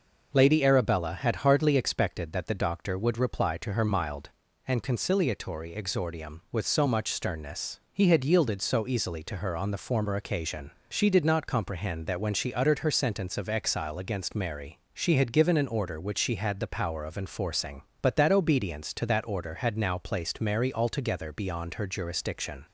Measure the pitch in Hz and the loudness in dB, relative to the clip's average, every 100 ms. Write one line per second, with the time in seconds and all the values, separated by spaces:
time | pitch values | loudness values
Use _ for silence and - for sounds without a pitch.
0 | _ _ _ 135 135 156 139 135 113 98 | _ _ _ 6 6 8 6 6 6 2
1 | 82 92 127 104 139 139 151 139 - - | 0 0 0 4 4 6 6 2 0 0
2 | 92 - 80 90 - 101 90 85 - 95 | 0 0 -4 -4 -4 -2 -2 -2 -4 0
3 | 113 113 123 - 92 82 - 101 107 98 | 0 0 -2 0 0 0 -2 0 2 2
4 | 78 73 - _ _ _ - 123 - 123 | 0 -6 -10 _ _ _ -4 -2 -2 -2
5 | - 196 151 101 - 80 82 87 95 113 | 0 2 2 -2 -6 -6 -6 -6 -4 -2
6 | 87 82 76 78 _ 117 - - 143 113 | -4 -6 -10 -12 _ -4 0 2 2 2
7 | - - 104 80 73 73 - - _ - | 0 -4 -4 -4 -8 -8 -8 -12 _ 2
8 | 190 160 135 175 131 98 - 120 107 123 | 6 6 6 4 4 -2 0 -2 0 -2
9 | - 82 80 92 95 82 101 98 - 120 | -2 -6 -6 -4 -2 -2 -2 -4 -2 0
10 | 104 98 - 92 80 78 71 _ _ - | 0 -2 -2 -4 -4 -6 -10 _ _ 0
11 | 208 175 151 160 - 123 98 87 98 82 | 4 4 4 0 0 -2 -2 -4 -2 -4
12 | 80 90 107 104 127 117 139 147 160 - | -4 -2 0 -2 -2 0 2 2 0 0
13 | 127 104 92 - 95 107 - 95 78 78 | 0 -2 -4 -4 -2 -2 -2 -2 -4 -6
14 | 95 101 - 107 90 73 73 - _ - | -4 -4 -4 -4 -4 -6 -10 -16 _ -6
15 | - 143 123 139 156 160 143 113 90 80 | 2 2 4 4 4 4 2 -2 -2 -4
16 | 95 101 - 95 107 98 107 - 92 80 | -4 -2 -2 0 -2 -2 -6 -2 -2 -2
17 | 76 98 95 - 92 - 73 71 - _ | -6 -6 -6 -4 -4 -2 -6 -10 -16 _
18 | 131 - 151 196 160 139 87 76 - - | 0 4 4 4 4 2 0 -6 -8 -6
19 | 110 110 113 95 82 85 120 107 98 90 | 0 0 0 -4 -4 -2 -2 0 0 -2
20 | - 98 82 - 107 104 127 117 117 - | -2 -4 -2 -2 0 0 0 0 0 0
21 | 113 90 80 76 95 85 85 - 98 101 | -2 -4 -4 -4 -4 -2 -4 -4 -4 -4
22 | 85 - - 87 - 69 69 | -4 -4 -4 -6 -8 -8 -14